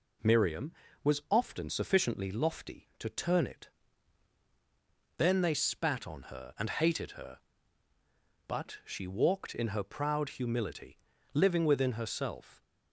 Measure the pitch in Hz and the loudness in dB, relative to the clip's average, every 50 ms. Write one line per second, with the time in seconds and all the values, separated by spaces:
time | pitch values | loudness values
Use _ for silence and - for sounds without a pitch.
0 | _ _ _ _ - 110 117 117 104 85 78 80 123 165 - - - - - _ | _ _ _ _ 4 6 6 6 6 2 0 -2 -6 -8 -8 -14 -20 -20 -20 _
1 | _ 147 147 - _ _ 196 240 - - - - 82 78 - - 101 - - 185 | _ 0 0 0 _ _ 2 2 2 0 -6 -6 -6 -4 -4 -4 0 2 2 2
2 | - 123 - - 98 95 92 113 143 160 - - - - 64 62 _ _ _ _ | 4 2 -2 -2 -4 -4 -2 -2 -2 -2 -2 -6 -12 -12 -14 -14 _ _ _ _
3 | - 110 _ - - 170 180 180 139 - - _ - - _ _ _ _ _ _ | -8 -6 _ -4 0 2 4 4 2 0 -4 _ -20 -20 _ _ _ _ _ _
4 | _ _ _ _ _ _ _ _ _ _ _ _ _ _ _ _ _ _ _ _ | _ _ _ _ _ _ _ _ _ _ _ _ _ _ _ _ _ _ _ _
5 | _ _ _ - 139 180 190 190 180 170 151 - - - - _ - 156 135 120 | _ _ _ 0 2 2 4 2 0 0 0 0 -2 -4 -2 _ -2 -2 -2 -2
6 | - - 80 71 - - - 64 65 62 - - 101 107 - - 160 170 160 - | -6 -10 -10 -10 -10 -10 -10 -10 -10 -12 -6 -4 -4 -4 0 2 2 2 2 0
7 | 90 - - - 67 64 67 - _ _ _ _ _ _ _ _ _ _ _ _ | -6 -6 -8 -12 -12 -12 -12 -16 _ _ _ _ _ _ _ _ _ _ _ _
8 | _ _ _ _ _ _ _ _ _ - - 127 156 - - - _ - - - | _ _ _ _ _ _ _ _ _ -6 -6 -6 -4 -8 -14 -16 _ -12 -8 -6
9 | 95 92 95 101 135 165 196 190 - - - - 120 110 98 110 95 _ - - | -6 -4 0 2 4 4 4 0 -6 -8 -2 -2 -2 0 0 -2 -4 _ -4 -4
10 | 143 151 151 147 147 135 - - 127 120 117 123 110 82 - - 67 65 - _ | -2 0 0 0 -2 -4 -4 -4 -2 -2 0 -2 -2 -4 -6 -10 -14 -16 -18 _
11 | _ _ _ _ _ _ - 151 175 196 170 170 165 156 143 127 131 131 117 120 | _ _ _ _ _ _ 2 4 4 4 4 4 4 4 4 4 4 2 2 -2
12 | 117 - - - 139 113 76 64 - - - _ _ _ _ _ _ _ | -4 -4 -4 -4 -4 -4 -4 -8 -12 -20 -20 _ _ _ _ _ _ _